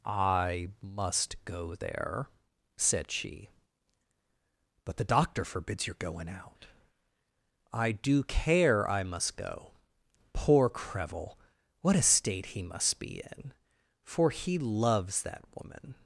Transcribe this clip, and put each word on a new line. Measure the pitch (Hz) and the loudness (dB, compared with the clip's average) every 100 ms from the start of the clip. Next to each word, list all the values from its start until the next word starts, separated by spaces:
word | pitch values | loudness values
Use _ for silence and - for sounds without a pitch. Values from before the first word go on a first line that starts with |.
"I | - 101 95 92 90 87 90 104 | -4 0 2 4 2 -2 -6 -10
must | 98 101 92 - - - | -12 -4 -2 0 -2 -6
go | - 90 85 | -8 -8 -6
there," | 85 50 - - 117 143 _ _ _ _ - | -6 -6 -4 -4 -4 -6 _ _ _ _ -2
said | - 92 - | 0 0 -2
she. | - - - 101 _ _ _ _ _ _ _ _ _ _ _ _ _ | -6 -6 -12 -16 _ _ _ _ _ _ _ _ _ _ _ _ _
"But | - - | -10 -6
the | |
doctor | 107 117 170 - | 2 4 2 -2
forbids | - 90 - 98 - | -4 -6 -6 -6 -6
your | |
going | - 87 85 82 | -4 -6 -6 -8
out." | 92 - _ - - _ _ _ _ _ _ _ _ _ | -10 -14 _ -20 -20 _ _ _ _ _ _ _ _ _
"I | 113 113 | -2 0
do | 107 135 143 | 0 4 4
care | 135 - 156 175 165 107 - | 4 0 4 6 6 6 4
I | 98 | 0
must | 92 85 - - | -2 -2 -4 -4
go! | 95 - - _ _ _ _ _ _ | -8 -10 -14 _ _ _ _ _ _
Poor | - - 147 123 | -2 4 6 6
Crevel! | - - 95 - 85 - - _ _ _ _ | -2 -8 -6 -6 -6 -10 -14 _ _ _ _
what | 170 | 4
a | 196 | 6
state | - - - 95 - | 6 4 4 -4 -6
he | 107 | -8
must | 87 87 - - | -8 -2 -2 0
be | - - | -8 -10
in; | - - 139 - _ _ _ _ | -12 -12 -14 -16 _ _ _ _
for | - - 160 | -8 2 2
he | - - 180 | 2 -4 -2
loves | 127 107 117 110 92 - | 0 2 4 2 0 -4
that | - - - | -4 -10 -14
woman." | - - - - 131 | -16 -14 -16 -16 -18